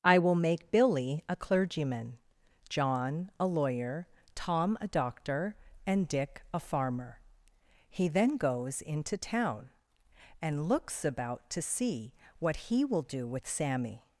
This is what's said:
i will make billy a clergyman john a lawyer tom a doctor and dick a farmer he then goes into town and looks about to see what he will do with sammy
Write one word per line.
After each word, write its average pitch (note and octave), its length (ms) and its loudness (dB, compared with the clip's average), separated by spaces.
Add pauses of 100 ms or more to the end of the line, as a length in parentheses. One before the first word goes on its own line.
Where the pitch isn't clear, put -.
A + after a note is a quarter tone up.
i F3+ 140 10
will F3 180 6
make E3+ 360 2
billy D#3 580 4
a F3 60 0
clergyman C3+ 800 -2 (520)
john C#3 600 0 (100)
a F#3 60 2
lawyer C#3 640 0 (260)
tom F3+ 480 0
a G#3+ 60 -6
doctor D3 680 -2 (300)
and G3 220 2
dick C#3 360 -4 (100)
a E3+ 60 -4
farmer B2 600 -4 (680)
he F3+ 180 0
then G#3+ 300 2
goes B2+ 440 -2
into D3+ 360 -4
town E3+ 520 -4 (720)
and D3+ 260 -2
looks - 380 -2
about B2 460 -4
to F3 100 -4
see C#3+ 520 -4 (260)
what D#3+ 160 0
he B3 280 0
will A3+ 200 0
do B2+ 240 -6
with B2 200 -6
sammy B2+ 560 -2 (160)